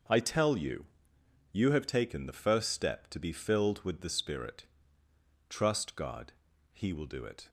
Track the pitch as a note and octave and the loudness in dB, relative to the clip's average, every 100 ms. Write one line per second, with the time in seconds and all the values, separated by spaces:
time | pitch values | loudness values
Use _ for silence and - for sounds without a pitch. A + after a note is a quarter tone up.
0 | - A#2 A#2+ D#3+ D3+ A#2 C#2 A#1 - _ | 4 2 4 2 4 2 -2 -6 -10 _
1 | _ _ _ _ _ F#2+ C3 D3 C3+ B2 | _ _ _ _ _ 2 4 4 2 0
2 | A#2+ C#2 C2+ - G#2 A2 A2 - D#2+ A1+ | 0 -2 -8 -2 2 4 2 -2 -2 -2
3 | - - F2 D#2+ - G#2+ G#2 G2+ F#2+ E2+ | -10 -6 -6 -6 0 4 4 0 -4 -6
4 | F2+ - - C#2 A#1 - - _ _ _ | -4 -4 -4 -6 -8 -12 -20 _ _ _
5 | _ _ _ _ _ - G#2 G#2 - - | _ _ _ _ _ 0 2 2 -6 -6
6 | C#2 A1+ - _ _ _ _ - G2 D#2 | -6 -6 -14 _ _ _ _ -6 -4 -4
7 | D2 C2+ A1 G1+ - | -6 -8 -10 -14 -18